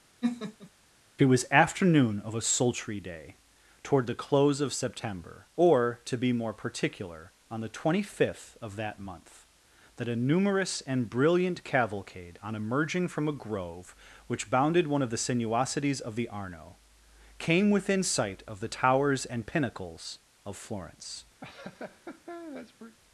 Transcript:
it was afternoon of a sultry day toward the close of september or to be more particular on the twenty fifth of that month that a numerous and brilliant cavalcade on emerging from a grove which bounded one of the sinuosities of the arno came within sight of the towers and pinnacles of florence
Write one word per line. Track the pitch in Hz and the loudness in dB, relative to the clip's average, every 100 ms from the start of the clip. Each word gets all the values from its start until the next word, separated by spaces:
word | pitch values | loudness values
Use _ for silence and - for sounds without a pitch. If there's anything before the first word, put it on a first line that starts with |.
| _ _ 240 - 214 - 196 _ _ _ _ - | _ _ -4 -2 -10 -12 -20 _ _ _ _ 4
it | 139 | 6
was | 127 - | 6 6
afternoon | 143 165 - 190 156 120 104 | 6 6 4 4 6 4 2
of | 113 | -4
a | 113 | -4
sultry | - - 123 117 - 101 | -2 2 2 0 -6 -8
day | 90 82 73 - _ _ _ _ | -8 -12 -16 -20 _ _ _ _
toward | - 139 120 | 2 2 2
the | |
close | 120 - 143 143 139 | -6 2 4 4 4
of | 135 | -2
september | - 123 - 117 92 82 82 - | -2 -6 -6 -8 -8 -12 -20 -12
or | - 175 135 120 117 - | 4 6 6 2 -2 -6
to | 120 | -2
be | 123 | 0
more | 120 113 | 0 -2
particular | 104 120 - 160 - 92 80 85 _ _ | -6 -10 -4 -4 -4 -12 -12 -18 _ _
on | 113 | -8
the | 110 | -8
twenty | - 160 185 202 - | -4 0 0 -2 -2
fifth | 117 - - - | -2 -2 -16 -14
of | 113 101 | -12 -8
that | 107 104 | -8 -8
month | 101 82 - - _ _ _ _ - - | -14 -14 -18 -20 _ _ _ _ -20 -8
that | 120 | -4
a | 117 | -2
numerous | 127 170 202 190 185 - - | 2 4 4 2 0 -6 -4
and | 131 110 | -2 -2
brilliant | 117 151 180 185 175 | 2 4 4 2 -4
cavalcade | - 139 110 101 92 92 87 85 | 0 2 2 -2 -8 -14 -16 -12
on | 104 110 | -8 -6
emerging | 107 131 160 180 180 | -2 0 0 0 -2
from | - 151 | -2 -4
a | |
grove | 139 104 104 87 85 90 - - - - | -4 -6 -6 -6 -12 -18 -20 -20 -20 -6
which | 120 - | -6 0
bounded | 127 147 170 156 | 2 4 4 2
one | 143 | 0
of | 127 | 0
the | 113 | -2
sinuosities | - 123 113 117 131 151 143 135 | -2 0 0 0 0 0 -2 -2
of | 120 110 | -4 -6
the | 117 | -6
arno | 101 95 85 80 - _ _ _ - - - | -6 -10 -12 -18 -20 _ _ _ -20 -20 -8
came | - 170 208 | 2 4 6
within | 202 190 196 | 4 2 -2
sight | 180 - 107 95 - | 0 0 -2 -4 -14
of | 104 | -10
the | 110 | -8
towers | - 127 131 143 131 - | 0 4 4 4 0 -2
and | 120 107 | -6 -4
pinnacles | 170 123 - 90 82 - - _ _ 101 | -2 -2 -4 -12 -12 -16 -16 _ _ -14
of | 95 | -12
florence | - - 80 - - - - _ - - - - 196 - - - - 339 330 262 233 _ 226 220 _ | -10 -10 -10 -16 -16 -16 -18 _ -20 -16 -18 -14 -16 -16 -20 -18 -16 -14 -14 -14 -16 _ -20 _ _